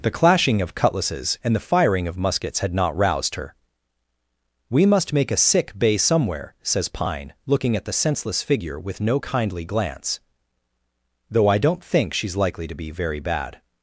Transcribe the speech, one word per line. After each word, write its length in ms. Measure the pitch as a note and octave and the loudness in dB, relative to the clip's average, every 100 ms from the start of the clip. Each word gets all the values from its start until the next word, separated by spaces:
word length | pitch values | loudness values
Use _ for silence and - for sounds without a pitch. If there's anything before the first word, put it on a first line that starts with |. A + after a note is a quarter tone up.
The 80 | A2+ | -2
clashing 520 | - E3 F3+ - G#2+ | 4 4 6 2 0
of 100 | F2+ | -2
cutlasses 640 | - A#2+ F#2+ - D2 B1 - | 2 2 2 -4 -4 -6 -4
and 120 | A#2 | 0
the 80 | G#2+ | 0
firing 440 | - F3 C#3+ F#2+ E2+ | 2 2 4 2 -2
of 100 | F2 | -2
muskets 420 | F#2+ - E2+ - | -2 -2 -4 -4
had 140 | G2 | -2
not 240 | F2+ F2 D#2 | 0 -2 2
roused 380 | G2 D2+ - | 0 0 -4
her. 180 | - C#2 _ _ _ _ _ _ _ _ _ _ _ _ | -6 -12 _ _ _ _ _ _ _ _ _ _ _ _
"We 200 | B2 G3+ | 2 4
must 260 | G3+ - | 4 2
make 160 | D3 C3+ | 0 0
a 80 | G2+ | 0
sick 400 | - F#3+ - G2 | 2 2 0 0
bay 180 | A2+ | 2
somewhere," 600 | G#2+ - D#3+ A2+ D2+ C#2+ _ | 2 2 2 2 -4 -10 _
says 260 | - G2 F2 | -2 -2 -2
Pine, 460 | - G2+ D2 C#2+ _ | -4 -4 -4 -10 _
looking 300 | - C3+ B2 | -2 0 2
at 100 | G#2+ | 0
the 80 | - | -2
senseless 480 | - D#3 D3 G#2+ - | -2 0 -2 -4 -6
figure 380 | - C3+ E2 C#2+ | 0 -2 -2 -8
with 200 | F#2 - | -8 -4
no 200 | G#2+ C3+ | -2 -2
kindly 480 | - B2+ G#2+ F2 | -2 -2 -2 -6
glance; 560 | E2+ G#2+ F2+ C2+ - - _ _ _ _ _ _ _ _ _ _ _ | -4 -4 -4 -6 -8 -8 _ _ _ _ _ _ _ _ _ _ _
"though 200 | A2 G#2 | 2 4
I 80 | G2+ | 4
don't 260 | C#3 F3 | 2 0
think 300 | - E3+ F#2 | 0 0 0
she's 240 | - G2+ F#2 | -4 -4 0
likely 320 | F#2+ E2+ D#2+ | -2 -2 -8
to 60 | |
be 160 | D2+ D#2+ | -6 -8
very 280 | D#2+ E2+ D2+ | -4 -4 -2
bad. 420 | D#2+ D#2+ B1+ - _ _ | -2 -4 -4 -12 _ _